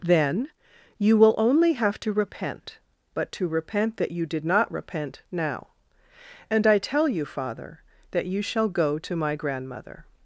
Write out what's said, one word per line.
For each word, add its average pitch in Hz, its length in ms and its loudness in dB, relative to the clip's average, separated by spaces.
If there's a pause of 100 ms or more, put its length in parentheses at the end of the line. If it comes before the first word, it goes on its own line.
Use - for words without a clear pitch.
Then, 170 480 2 (480)
you 214 200 4
will 220 200 8
only 302 360 4
have 247 280 -2
to 214 100 -4
repent, - 680 -6 (340)
but - 200 -4
to 185 140 -4
repent 208 500 -2
that - 140 -2
you 170 140 -2
did 151 180 -4
not 180 280 0
repent 156 500 -8 (100)
now. 156 360 -6 (840)
And 220 160 2
I 214 140 6
tell 294 280 0
you, 180 180 0
father, 131 560 -8 (300)
that - 140 -2
you 190 160 -2
shall 220 260 0
go 156 320 0
to 175 160 -6
my 151 200 -2
grandmother.' 131 720 -8 (200)